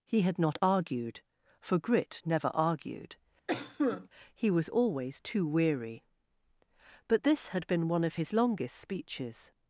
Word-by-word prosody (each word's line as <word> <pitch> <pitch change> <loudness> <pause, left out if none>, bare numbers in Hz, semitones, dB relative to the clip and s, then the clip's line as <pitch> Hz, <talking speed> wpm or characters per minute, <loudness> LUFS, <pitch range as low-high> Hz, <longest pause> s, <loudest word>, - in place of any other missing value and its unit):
He 225 -2 +3
had 185 -2 +1
not 155 -3 +2
argued, 165 - +1 0.4
for 180 - +1
Grit 235 +8 0
never 160 -1 +1
argued; 160 0 -2 1.2
he 225 -3 +1
was 165 -4 +2
always 140 - 0
too 200 -7 -1
weary. 150 -8 0 1.0
But 225 +2 +3
this 295 +1 +3
had 185 -3 -3
been 170 -2 +1
one 170 0 +2
of 165 +1 -1
his 165 +3 -3
longest 225 - +1
speeches. 130 - -8
170 Hz, 135 wpm, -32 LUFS, 155-195 Hz, 1.2 s, He